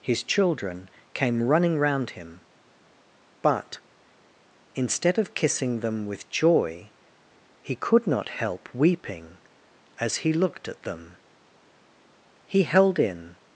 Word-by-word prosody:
His 120 -1 -1
children 100 - 0 0.2
came 120 -3 0
running 160 +5 +3
round 140 -4 0
him, 85 0 -16 1.0
but, - - 0 0.9
instead 175 - +1
of 215 - -2
kissing 130 -6 0
them 110 -2 -3
with 100 -1 -9
joy, 90 - +2 0.7
he 130 - -5
could 230 - +3
not 150 -6 -1
help - - -6
weeping 105 - 0 0.6
as - - -1
he 160 - 0
looked 170 +1 -1
at - - -11
them. 85 +2 -10 1.3
He 195 0 +3
held 190 +2 +5
in 85 -2 -2
130 Hz, 115 wpm, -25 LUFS, -, 1.3 s, held